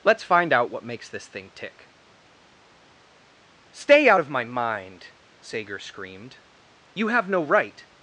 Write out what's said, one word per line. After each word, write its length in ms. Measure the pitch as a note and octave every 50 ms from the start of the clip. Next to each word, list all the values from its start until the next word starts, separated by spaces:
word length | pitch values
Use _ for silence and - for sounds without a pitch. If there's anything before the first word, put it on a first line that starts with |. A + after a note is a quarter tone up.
| _
Let's 200 | G3 A3 A3 -
find 280 | - F#3 F3 F3 D#3+
out 200 | C#3 A#2+ A#2+ A2
what 120 | G#2+ - -
makes 240 | A#2+ A#2+ A2 -
this 200 | - - G2+ -
thing 240 | - - G2+ F#2+ F#2+ _
tick." 380 | - A#2 F#2+ - - - - _ _ _ _ _ _ _ _ _ _ _ _ _ _ _ _ _ _ _ _ _ _ _ _ _ _ _ _ _ _ _ _ _ _ _ _
"Stay 400 | - - - - C#4+ D4 D4+ A#3+
out 120 | G3+ F3+
of 100 | D#3 C3+
my 160 | D3 B2+ A#2
mind!" 680 | A#2 B2 B2 A#2+ A#2 A2 G2+ F#2 F#2+ F#2+ F2 - - - _ _ _ _ _
Sager 400 | - - - A2+ G#2+ G2+ G2+ F#2+
screamed. 580 | - - - G#2 F#2+ F#2 F#2+ F#2+ A2 C3 - - _ _ _ _ _ _ _ _ _ _ _
"You 140 | F3+ A3+ G#3+
have 200 | A#3+ A#3+ G3+ F#3
no 140 | G3 F3+
right!" 420 | D#3 C#3+ F#3 G#3 C#3 G#2 - - - _ _ _